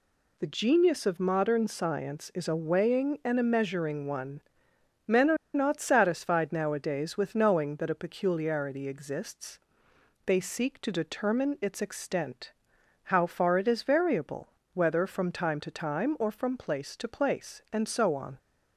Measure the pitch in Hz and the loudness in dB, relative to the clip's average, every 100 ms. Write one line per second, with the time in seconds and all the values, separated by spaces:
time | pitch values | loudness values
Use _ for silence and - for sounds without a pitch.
0 | _ _ _ _ 165 - 220 339 359 294 | _ _ _ _ -6 -2 4 6 6 4
1 | 208 175 185 190 196 233 220 - 170 143 | -2 0 0 2 4 2 0 -2 -2 -2
2 | 139 147 - 180 165 160 156 180 220 254 | -4 -8 -8 -6 -4 -4 2 2 4 2
3 | 277 294 240 247 233 233 202 175 156 147 | 0 -4 -2 0 2 2 0 -2 -2 -4
4 | 143 139 135 143 _ _ _ _ _ _ | -4 -4 -6 -12 _ _ _ _ _ _
5 | - 226 285 311 _ 285 277 294 - 254 | 0 4 4 2 _ 0 0 -2 4 6
6 | 185 160 - 170 151 165 151 147 156 143 | 6 2 0 0 0 -2 -2 -2 -2 -2
7 | 156 - 196 220 220 175 147 147 160 156 | -4 -4 -2 2 4 4 0 -4 -4 -4
8 | 170 - 196 165 156 151 139 135 139 139 | -8 -2 -2 0 0 -2 -2 -6 -8 -8
9 | 143 139 220 - - - _ _ _ _ | -6 -6 -6 -14 -18 -18 _ _ _ _
10 | _ _ - 190 180 - 262 - - 170 | _ _ 0 0 0 -4 -4 -2 -4 -2
11 | 156 - 208 240 285 277 202 - 202 - | -4 -2 0 2 0 -2 -4 -4 -8 -8
12 | - 180 139 - - _ _ _ _ _ | -4 -2 -2 -8 -18 _ _ _ _ _
13 | - 185 175 - 175 180 202 233 - 294 | 0 2 2 2 2 4 2 0 2 2
14 | 359 208 - - - _ _ 180 165 165 | 4 0 -2 -10 -12 _ _ 0 2 2
15 | 190 - 180 - 170 147 156 - 160 147 | 0 -2 -4 -2 -2 -2 -6 -6 -4 -2
16 | 247 311 214 - 254 254 - 143 139 - | -2 0 -2 -2 -4 -4 -4 -6 -6 -10
17 | 226 - 277 175 - - _ 214 220 - | -10 -2 0 0 -6 -20 _ -4 -2 0
18 | 208 139 135 135 _ _ _ | 0 0 -6 -14 _ _ _